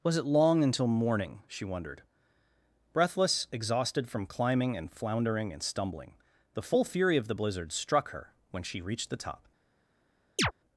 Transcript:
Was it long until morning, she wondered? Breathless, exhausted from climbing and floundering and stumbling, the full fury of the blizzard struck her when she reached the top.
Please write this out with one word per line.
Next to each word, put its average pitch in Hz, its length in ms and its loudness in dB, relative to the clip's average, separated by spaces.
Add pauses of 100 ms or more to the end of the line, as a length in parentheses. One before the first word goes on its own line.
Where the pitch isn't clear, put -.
Was 165 140 2
it 135 80 -2
long 156 380 6
until 131 240 2
morning, 113 580 2
she - 200 -10
wondered? 87 380 -8 (920)
Breathless, 180 580 2
exhausted 120 560 -2
from 101 200 -4
climbing 123 500 0
and 82 120 -8
floundering 110 640 -2
and 71 100 -10
stumbling, 87 540 -6 (380)
the 110 80 -6
full 165 260 2
fury 180 320 2
of 110 120 0
the 113 60 -2
blizzard 95 380 -4
struck - 400 -2
her - 240 -12 (160)
when 90 140 -8
she - 160 -8
reached 98 300 -6
the 131 60 -4
top. - 300 -10 (1300)